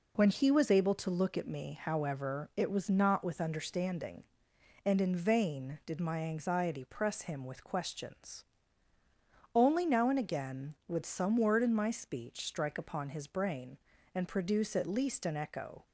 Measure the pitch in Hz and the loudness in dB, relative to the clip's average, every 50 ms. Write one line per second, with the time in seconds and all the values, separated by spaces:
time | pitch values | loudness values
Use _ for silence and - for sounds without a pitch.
0 | _ _ _ - 208 202 - - 277 269 277 302 285 - 202 190 180 196 196 - | _ _ _ 4 6 6 6 4 4 6 6 6 6 6 6 6 6 4 0 0
1 | - 190 180 175 185 185 - 175 - - 156 147 143 143 147 143 - 165 160 156 | -2 -4 0 2 0 0 0 -6 -6 -4 -6 -6 -6 -8 -10 -8 -4 -2 0 0
2 | 147 143 139 135 139 135 135 143 151 - _ - 202 - 196 202 - - 190 190 | 0 0 -2 -2 -4 -4 -4 -6 -8 -6 _ -2 -2 0 0 -2 0 2 4 4
3 | 202 196 196 - - 180 156 - 170 160 156 156 - - - 180 180 185 180 165 | 6 4 4 2 0 -4 -4 -2 -2 -2 -2 -4 -6 -4 -4 -2 -2 -2 -4 -4
4 | - 101 87 - - _ _ _ _ _ _ _ _ - - - _ 202 196 196 | -6 -8 -10 -14 -18 _ _ _ _ _ _ _ _ -20 -20 -4 _ 2 4 4
5 | 190 185 180 175 170 208 226 233 214 170 147 135 131 131 143 - _ - 165 147 | 4 2 0 0 2 4 4 4 2 0 -2 -6 -6 -8 -10 -10 _ -8 -4 -2
6 | 175 160 165 160 160 160 160 156 - 185 175 180 180 170 143 135 127 _ - - | -2 -2 -2 -2 -4 -4 -4 -4 -2 0 0 0 0 0 -2 -6 -10 _ -6 -2
7 | 214 214 202 - - - 156 139 131 127 131 - - - - 185 160 - - - | -2 -2 -2 -4 -8 -8 -8 -6 -8 -10 -10 -12 -10 -4 -4 -4 -4 -4 -8 -8
8 | - - - _ - - - - - _ _ _ _ _ _ _ _ _ _ _ | -10 -12 -12 _ -18 -18 -18 -18 -20 _ _ _ _ _ _ _ _ _ _ _
9 | _ _ _ _ _ _ _ - - _ _ 233 240 277 311 349 359 330 262 226 | _ _ _ _ _ _ _ -20 -20 _ _ 6 6 6 6 4 2 4 4 4
10 | 233 254 277 277 220 170 170 143 135 131 131 135 135 147 151 _ _ - 170 165 | 4 4 2 0 0 0 -2 -4 -2 -4 -6 -8 -8 -10 -12 _ _ -4 -4 -4
11 | - - - - 185 196 226 240 226 214 214 226 240 240 226 214 208 220 233 - | -4 -4 -4 -2 0 2 2 4 4 4 4 4 4 2 2 2 0 -2 -4 -6
12 | - _ - 120 117 123 _ - - - - - 151 151 - - 156 - - 151 | -8 _ -8 -8 -8 -10 _ -10 -10 -8 -4 -2 -2 -2 -2 -8 -10 -6 -6 -6
13 | 143 139 135 156 143 - - 185 196 196 156 127 127 127 135 - _ _ _ _ | -6 -4 -6 -8 -10 -6 -4 -2 -2 -2 -2 -6 -8 -12 -16 -20 _ _ _ _
14 | _ _ _ 185 185 - - 196 175 175 208 214 220 - - 190 - 151 196 240 | _ _ _ -4 -4 -2 -2 -2 0 2 0 0 0 0 0 -2 0 0 -2 -2
15 | 277 269 - - - 170 151 147 151 - - 131 104 98 - - - _ | -2 -2 -4 -4 -4 -4 -4 -4 -6 -6 -8 -10 -10 -10 -12 -16 -18 _